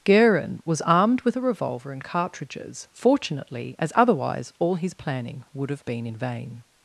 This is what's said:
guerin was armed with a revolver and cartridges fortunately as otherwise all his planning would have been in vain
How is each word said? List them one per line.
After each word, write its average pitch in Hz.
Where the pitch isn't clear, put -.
guerin 202
was 160
armed 208
with 240
a 254
revolver 139
and 135
cartridges -
fortunately 135
as 156
otherwise 135
all 170
his 175
planning 127
would 135
have 143
been 117
in 113
vain 120